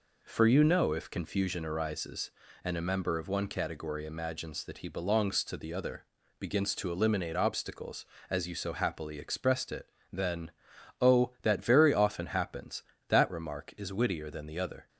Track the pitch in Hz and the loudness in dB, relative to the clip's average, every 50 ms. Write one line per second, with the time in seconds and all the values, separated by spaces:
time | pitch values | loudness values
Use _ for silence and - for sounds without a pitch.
0 | _ _ _ _ _ - - - 113 110 123 143 151 151 175 185 131 80 78 - | _ _ _ _ _ -8 4 4 6 8 8 6 6 6 4 4 2 2 0 -2
1 | - - - 95 82 - - 98 95 90 - 85 80 80 78 80 80 78 78 - | -4 -4 -4 -4 -4 0 0 0 0 2 0 -2 -4 -2 -2 -2 -2 -2 -4 -6
2 | - - - - - - _ _ - - - - - 90 87 85 85 90 95 95 | -8 -8 -8 -8 -10 -10 _ _ -20 -20 -20 -8 -6 -4 -2 -2 0 0 -2 0
3 | 85 90 85 82 78 98 98 98 101 98 - 95 85 78 82 76 - 78 76 76 | 0 0 -2 -2 -2 -2 -2 -2 -2 -2 -2 -2 -2 -2 -4 -6 -6 -4 -4 -4
4 | 76 78 80 80 82 82 82 73 - 80 78 - - - - - - 82 78 87 | -4 -6 -6 -4 -4 -4 -4 -6 -8 -8 -8 -8 -8 -8 -10 -8 -10 -8 -6 -4
5 | 85 95 107 110 104 98 - - - - 95 78 - 80 82 95 90 73 65 - | 0 2 4 4 4 2 0 -2 -4 -4 -8 -8 -6 -6 -6 -4 -4 -6 -8 -8
6 | _ _ _ _ _ _ _ _ 95 85 - 101 98 - - - - 90 85 92 | _ _ _ _ _ _ _ _ -6 -2 0 0 0 0 -4 -4 -4 -2 0 2
7 | 107 110 107 95 87 82 80 87 98 110 - - - - - - - - - - | 2 4 4 2 0 -2 0 2 2 2 0 -2 -8 -8 -10 -8 -10 -10 -10 -12
8 | - _ - - - - - 92 85 87 85 - - 87 80 - 95 85 - - | -16 _ -20 -20 -6 -2 -2 -2 -2 -4 -6 -4 -4 -4 -2 0 -2 -2 -2 -4
9 | 80 78 76 73 71 - - - - 127 131 - - - 78 73 - _ _ _ | -8 -6 -6 -8 -8 -8 -10 0 2 2 2 2 -2 -6 -8 -8 -8 _ _ _
10 | _ _ - 90 95 90 87 85 82 80 _ _ _ _ - - - - _ _ | _ _ -4 -2 0 0 0 -2 -6 -8 _ _ _ _ -20 -20 -20 -20 _ _
11 | 127 127 127 123 123 - _ _ - 107 104 90 - - 120 143 160 151 107 87 | 6 6 6 6 4 2 _ _ 2 2 2 2 4 4 6 6 6 6 6 4
12 | 104 104 - - 87 101 - 92 87 - - - 82 80 - - _ _ _ _ | 4 4 2 -4 -6 -2 -2 -2 -2 -2 -6 -12 -10 -10 -14 -14 _ _ _ _
13 | _ _ 107 117 131 - 92 82 82 78 73 73 - - - - 101 90 95 98 | _ _ 4 4 4 4 -2 -6 -4 -4 -6 -6 -8 -12 -10 -10 -8 -6 0 0
14 | 123 107 90 76 76 76 73 78 76 76 78 85 92 87 - - - _ _ | 0 0 0 -4 -6 -6 -8 -8 -8 -6 -4 -4 -4 -4 -6 -12 -14 _ _